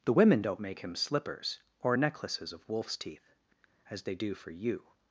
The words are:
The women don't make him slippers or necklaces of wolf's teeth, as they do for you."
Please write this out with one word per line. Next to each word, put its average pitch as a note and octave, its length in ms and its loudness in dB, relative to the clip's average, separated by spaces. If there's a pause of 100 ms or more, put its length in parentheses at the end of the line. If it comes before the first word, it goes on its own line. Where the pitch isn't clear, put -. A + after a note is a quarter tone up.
The B2 80 4
women E3 300 8
don't G2 180 -2
make F#2+ 200 -10
him F2+ 160 -10
slippers - 640 -4 (220)
or B2 160 2
necklaces B2+ 580 -2
of - 160 -18
wolf's A2 280 -4
teeth, - 360 -12 (560)
as G#2 140 -10
they G2 120 -4
do G2+ 200 -4
for - 160 -14
you." F#2+ 340 -4 (260)